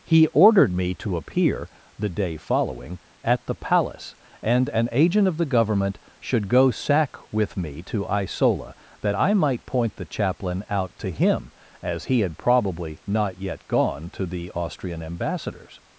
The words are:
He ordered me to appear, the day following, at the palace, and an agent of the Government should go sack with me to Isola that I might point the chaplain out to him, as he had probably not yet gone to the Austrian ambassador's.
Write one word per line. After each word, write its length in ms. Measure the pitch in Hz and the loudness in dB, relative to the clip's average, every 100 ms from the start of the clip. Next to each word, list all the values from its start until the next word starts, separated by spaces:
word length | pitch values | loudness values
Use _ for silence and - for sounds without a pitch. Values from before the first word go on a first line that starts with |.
He 240 | - 165 156 | 4 4 6
ordered 460 | - 202 214 117 | 6 6 6 4
me 200 | 90 92 | 2 -2
to 220 | 90 104 87 | -2 -2 -4
appear, 520 | - 175 165 64 76 - - - | -2 0 0 0 -8 -14 -20 -6
the 120 | 104 | -4
day 280 | 85 90 80 | -2 -4 -4
following, 640 | - 131 110 62 65 90 _ _ | -2 -2 -2 -6 -10 -12 _ _
at 220 | - 127 | -2 -2
the 100 | - | -2
palace, 600 | - - 180 107 - - - - - | -8 0 0 0 -8 -16 -18 -20 -6
and 280 | 107 123 127 | 0 2 2
an 200 | 113 117 | 0 0
agent 360 | 123 170 202 190 | 2 2 4 0
of 100 | 156 | 0
the 80 | |
Government 540 | 156 123 107 101 98 - - - | 0 2 2 2 0 -4 -16 -16
should 280 | - 120 98 | -2 -2 2
go 240 | 127 135 | 4 4
sack 440 | - - 143 151 - - | 2 0 0 0 -6 -6
with 240 | 107 104 | -2 0
me 280 | - 82 71 | -2 -4 -6
to 240 | - 107 90 | -4 -4 -2
Isola 680 | 101 98 - 131 87 65 - - - | -2 -4 0 2 2 -4 -16 -20 -4
that 140 | 104 | -2
I 200 | 98 147 | 0 2
might 320 | 208 151 123 - | 2 2 0 -2
point 320 | 127 117 - | 0 0 -4
the 80 | 92 | -8
chaplain 580 | - 98 90 92 90 - | -2 -2 0 -2 -4 -2
out 280 | 101 92 - | -2 -4 -6
to 120 | 98 | -6
him, 400 | 82 185 113 62 _ - - | 0 2 2 -4 _ -20 -8
as 240 | 90 85 - | -4 -4 0
he 160 | 131 | 0
had 160 | 95 78 | 0 0
probably 640 | - 127 101 85 82 78 - | 2 2 2 -4 -8 -8 -2
not 320 | 107 101 90 | 0 0 -4
yet 280 | 95 80 - | -6 -6 -2
gone 420 | 120 127 71 85 | 0 0 -2 -10
to 140 | - 92 | -6 -4
the 260 | 87 85 | -4 -6
Austrian 500 | 87 85 - 92 82 | -6 -6 -6 -8 -6
ambassador's. 800 | 80 87 120 135 - - - - _ | -8 -6 -4 -4 -8 -10 -20 -20 _